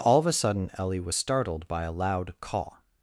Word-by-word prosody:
All 120 +4 +9
of 155 - +5
a 170 - +4
sudden 105 - +2
Ellie 95 0 -1
was 85 -1 -2
startled 90 - +1
by 85 -1 -3
a 80 - -4
loud 90 +1 -2
"caw." - - -5
95 Hz, 220 wpm, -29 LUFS, 85-120 Hz, -, All